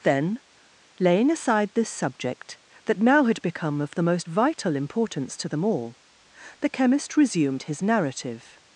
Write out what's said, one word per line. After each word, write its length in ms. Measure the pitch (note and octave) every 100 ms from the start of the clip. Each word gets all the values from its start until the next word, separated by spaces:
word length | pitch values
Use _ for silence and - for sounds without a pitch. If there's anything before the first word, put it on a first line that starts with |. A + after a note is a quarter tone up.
Then 360 | E3+ C#3 D#3+ A3+ _ _ _ _ _ _
laying 320 | F3+ F3+ C4
aside 400 | E4 - G#3+ G#3
this 160 | - A3+
subject, 680 | - D3+ - B2 - - - _ -
that 140 | - A3
now 260 | A#3 D4
had 160 | A#3+ A3
become 400 | F3+ - D#3 D3
of 140 | D3
the 80 | -
most 260 | E3+ F3
vital 500 | E3+ E3+ C4 D#4+ F#3+
importance 600 | C#3 C#3+ A3+ A3 D#3 B2 -
to 120 | F3
them 160 | D3+
all, 320 | G3+ E3+ A#2 A#2+ _ _ _ - - -
the 80 | -
Chemist 480 | - B3+ C#4+ - -
resumed 460 | C4+ F3 C#3 C3+
his 180 | - D3
narrative. 800 | G3 A3+ D3 - B2+ A#2 - - _